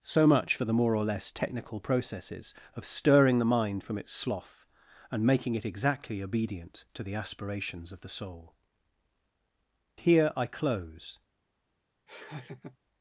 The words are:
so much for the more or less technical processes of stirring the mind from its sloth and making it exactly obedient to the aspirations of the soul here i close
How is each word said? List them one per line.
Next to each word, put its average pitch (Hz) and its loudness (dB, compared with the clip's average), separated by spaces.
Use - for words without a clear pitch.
so 156 4
much 139 6
for 123 -2
the 110 0
more 117 4
or 107 0
less 104 -4
technical 113 -6
processes 101 -6
of 110 -10
stirring 139 6
the 117 4
mind 110 2
from 104 -6
its - -10
sloth - -6
and 110 0
making 123 2
it 110 -4
exactly 104 -4
obedient 98 -6
to - -10
the 95 -6
aspirations 101 -8
of 90 -16
the 95 -14
soul 85 -12
here 160 4
i 127 0
close 90 -6